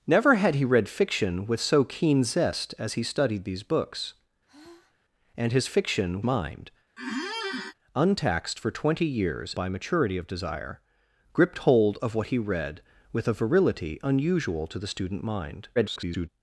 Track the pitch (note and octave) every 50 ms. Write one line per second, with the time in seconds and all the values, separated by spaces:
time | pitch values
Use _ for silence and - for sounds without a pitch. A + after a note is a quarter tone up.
0 | _ - D3+ G3+ A#3 D4 C4 G3 G3 F#3 D3 C#3 C#3 A#2+ B2+ A#2 G2+ - - -
1 | G3+ - - - G#2+ F#2 F2 F2+ G2+ A2 A#2 A2+ - - D#3+ D3 B2+ - - -
2 | E3+ D#3 C#3+ C3+ B2+ A#2 - F3 D#3 G2+ - - - - - - A2 G#2+ - A#2+
3 | A#2 - - - C#3+ B2 G#2+ G2+ F2 G2 F#2 F#2 G#2+ _ D#3+ C#3 F#2 - - -
4 | - - - _ _ _ _ _ _ _ _ D4 D#4 E4+ E4+ E4+ _ _ _ _
5 | _ _ _ _ _ _ _ - A#2+ A#2 A#2 C3 - - - - - - - -
6 | G2 F2 F2 F#2+ A2 A#2+ C3 A2+ D#2+ C#2 - G1+ - - _ _ _ _ _ -
7 | B3 C4 A3 C4 E4+ G4 A4+ A4+ G#4+ G4 D#4+ A3+ - - - _ _ _ _ A#2+
8 | D#3 F#3+ G3+ - D#3 F#2+ E2+ F2 - - - - - A2+ - - - D3+ D#3+ -
9 | F3 D#3 C3 A2 F#2+ E2+ C2+ A1+ E2 - - G2+ F2+ F#2 F#2+ - - - F3+ E3+
10 | C3 G2+ F#2 F2+ F2 - F#2+ F2 F#2 - D#2+ D#2 - C2 B2 _ _ _ _ _
11 | _ _ _ _ _ _ _ - E3+ F3+ - - - D#3 C3 A#2 G#2+ G#2 G2+ -
12 | - A#2 G#2+ A2 G#2 - C3 B2 G#2+ G#2 F#2+ E2+ D2+ C#2+ D#2+ - _ _ _ _
13 | _ _ - A2+ - B2 A2 - A#2 A2 D3 F#3+ F#3 B2+ - - F2+ D#2 D#2+ -
14 | - C#3 C3+ C3+ C#3 E3+ F#3 E3+ - - F2 D#2 D#2 - - F#2+ G2+ G2 - -
15 | G2 F2 G2 - - A2 G#2+ G2+ D#2+ D2 - F#2+ A2 - _ A#2+ G#2+ G2 - -
16 | - F2+ E2+ F#2 E2+ D#2+ _ _